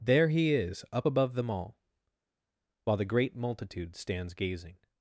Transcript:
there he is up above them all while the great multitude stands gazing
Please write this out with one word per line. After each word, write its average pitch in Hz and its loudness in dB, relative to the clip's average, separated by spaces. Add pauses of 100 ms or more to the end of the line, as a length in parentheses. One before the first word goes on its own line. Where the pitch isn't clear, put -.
there 139 6
he 156 4
is 92 -2
up 123 0
above 135 2
them 120 -2
all 95 -6 (1040)
while 110 4
the 101 0
great 120 0
multitude 107 -8
stands 90 -6
gazing 92 -6 (180)